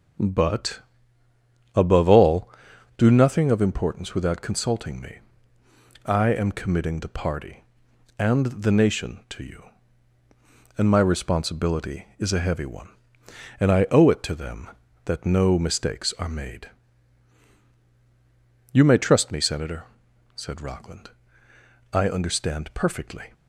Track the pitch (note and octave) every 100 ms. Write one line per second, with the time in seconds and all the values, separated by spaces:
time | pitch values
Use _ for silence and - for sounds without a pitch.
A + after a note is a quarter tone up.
0 | _ - G2+ F#2 E2 G2+ - - _ _
1 | _ _ _ _ _ _ _ - F2+ F#2
2 | E2+ G#2+ E2+ E2+ - - - - _ -
3 | A#2 B2 C3+ - D3+ A2 G2+ - F2 -
4 | F#2 - F2 F2 - G2 - A#2 - B1+
5 | B1 - _ _ _ _ _ _ _ -
6 | - G2+ A2 A2+ G2+ - G2 E2+ D#2+ D#2+
7 | - - E2 D2 - - _ _ _ _
8 | _ - G#2 B2+ B2+ G#2 G#2+ G#2 G#2+ -
9 | B1 - _ - B1+ - - _ _ _
10 | _ _ _ _ _ _ _ - G#2 G2+
11 | F#2+ F2+ - E2+ - D#2+ E2+ D#2+ C2 C#2
12 | - _ G2+ F#2+ F2+ D#2+ C#2 G1+ - _
13 | _ _ - - - - G2 F#2+ G2 C3+
14 | D#3+ - - D#2 C2 A1+ - - _ _
15 | - E2+ - F#2 F#2+ F2+ E2 - C#2 -
16 | - - F2 D#2 C2+ - - _ _ _
17 | _ _ _ _ _ _ _ _ _ _
18 | _ _ _ _ _ _ _ B2+ D3 A#2
19 | - C3+ - D2+ - D2+ D#2 F2+ - _
20 | _ _ _ - - D#2 C#2+ B1 - -
21 | - _ _ _ _ - _ _ _ F#2+
22 | F#2+ F#2 F2 - F2 D2+ D#2 - F3 -
23 | - - - _